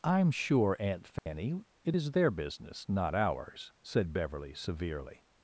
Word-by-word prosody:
"I'm 180 +1 +6
sure, 115 -7 +4
Aunt 95 -4 -2
Fanny, 110 - -5 0.2
it 170 +2 +2
is 150 -5 +1
their 170 -1 +6
business 75 -8 -7
not 95 -5 +1
ours," - - -1
said 80 - +1
Beverly 75 -3 -4
severely. 80 -4 -6
95 Hz, 145 wpm, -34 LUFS, -, 0.2 s, I'm